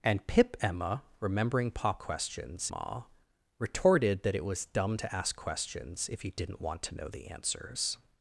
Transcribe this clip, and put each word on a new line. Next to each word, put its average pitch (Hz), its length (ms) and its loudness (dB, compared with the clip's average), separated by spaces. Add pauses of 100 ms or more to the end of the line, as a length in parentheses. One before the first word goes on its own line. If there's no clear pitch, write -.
And 104 240 4
Pip - 340 6
Emma, 90 420 0 (160)
remembering 113 520 2
Pop - 320 0
questions - 720 -6
Ma, 50 380 -6 (540)
retorted 117 640 6
that 101 120 2
it 98 100 -2
was 95 220 -4
dumb 104 320 0
to - 160 -4
ask 92 220 -4
questions - 760 -6
if - 120 -8
you 95 80 -4
didn't 95 280 -8
want 80 220 -6
to - 120 -8
know - 140 -8
the - 200 -12
answers. - 720 -6 (220)